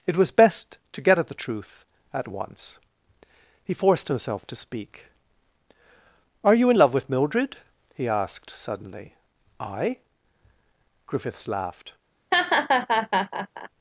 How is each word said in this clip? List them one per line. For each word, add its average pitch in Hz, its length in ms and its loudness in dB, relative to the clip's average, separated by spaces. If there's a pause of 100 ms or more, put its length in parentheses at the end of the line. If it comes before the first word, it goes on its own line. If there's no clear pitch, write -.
It 170 100 -2
was 185 140 2
best - 480 4 (140)
to - 80 -14
get 175 180 4
at 160 80 -4
the - 80 -14
truth - 480 -10 (300)
at 135 140 -6
once. - 520 -12 (840)
He 185 100 -6
forced 190 340 2
himself 117 400 -4
to - 80 -14
speak. - 520 -14 (1400)
"Are 202 120 8
you 247 160 4
in 226 80 4
love 139 160 8
with 135 160 -2
Mildred?" 147 480 0 (380)
he 127 120 -4
asked - 500 -4
suddenly. 101 540 -12 (480)
"I?" 110 380 -6 (1080)
Griffiths - 440 -6
laughed. 95 460 -8 (1900)